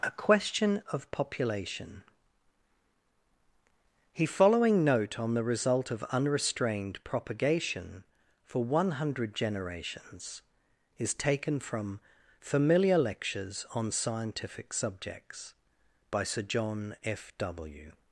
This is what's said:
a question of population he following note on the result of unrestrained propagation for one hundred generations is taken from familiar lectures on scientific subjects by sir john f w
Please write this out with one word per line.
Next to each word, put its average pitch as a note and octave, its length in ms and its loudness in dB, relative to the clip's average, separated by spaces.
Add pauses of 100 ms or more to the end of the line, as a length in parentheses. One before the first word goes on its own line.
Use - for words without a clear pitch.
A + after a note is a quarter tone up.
a - 60 -2
question G#3 720 2 (100)
of C#3+ 200 -6
population F#2+ 920 -4 (2000)
he E3 140 2
following G#3+ 580 6
note A#2+ 360 4
on A#2 160 0
the A#2 80 2
result B2 480 2
of A2 140 -4
unrestrained B2 1000 0
propagation A2 1000 -2 (400)
for B2 200 -2
one D#3 300 2
hundred B2+ 420 -2
generations F#2 1040 -6 (560)
is A2+ 160 -2
taken C#3+ 460 0
from G#2 400 -6 (400)
familiar F3 580 4
lectures G2 760 -2
on A2 180 -2
scientific - 800 -6
subjects - 840 -8 (560)
by G2+ 140 0
sir G#2 200 -2
john G#2+ 580 -2
f - 360 -6
w D#2+ 560 -8 (180)